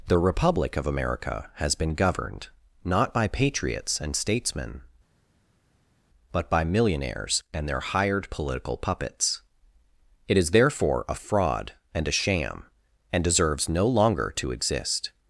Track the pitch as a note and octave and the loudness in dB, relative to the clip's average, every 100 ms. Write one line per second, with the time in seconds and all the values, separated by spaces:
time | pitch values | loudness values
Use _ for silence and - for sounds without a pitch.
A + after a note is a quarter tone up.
0 | - F2+ F#2 - E3 E3 C2 D#2 C#2+ C#2 | 4 4 4 4 2 2 0 -2 -2 -2
1 | B1 A#1 - G#1+ - - D2+ - D#2+ D2+ | -2 -4 -6 -8 -10 -4 -2 0 -2 2
2 | F#2 - - G1+ - _ _ _ - F2+ | 2 2 -6 -10 -16 _ _ _ 0 2
3 | B2+ A#2 G#2+ - C#3 - C2+ G1+ - - | 2 2 0 2 0 0 -4 -4 -4 -4
4 | D2+ C#2+ - A2+ - - A#1 B1+ - _ | -4 -4 -2 -2 -2 -6 -8 -12 -16 _
5 | _ _ _ _ _ _ _ _ _ _ | _ _ _ _ _ _ _ _ _ _
6 | _ _ _ F2+ - E2 E2 G2+ A2+ D2+ | _ _ _ -6 0 0 2 2 2 2
7 | C2 - G1+ - - D#2+ D2 C2 - F#2+ | -2 -6 -4 -4 -4 -6 -4 -4 -2 0
8 | G2 G2 - - D2 B1 - A#1+ - - | 0 0 -4 -6 -4 -4 -4 -4 -4 -4
9 | B1+ - - - _ _ _ _ _ _ | -6 -4 -4 -4 _ _ _ _ _ _
10 | _ _ - F#2 E2 G#2+ C#3 - D#2+ B1+ | _ _ 0 2 6 6 4 2 0 0
11 | - - - G#2 E2+ A1 G1+ - _ - | -2 -8 -2 0 2 0 -6 -16 _ -4
12 | C#2+ - - F#2 A#1 G1+ - _ _ _ | -2 0 0 0 -2 -8 -16 _ _ _
13 | _ F#2 E2 - D#2+ D2 - E2 G#2+ A#2 | _ 0 2 4 2 0 -2 2 2 4
14 | A2+ E2+ G#1 - C2 B1 - C2+ - - | 4 2 -2 -4 -4 -4 -2 -2 -2 -6
15 | - _ | -8 _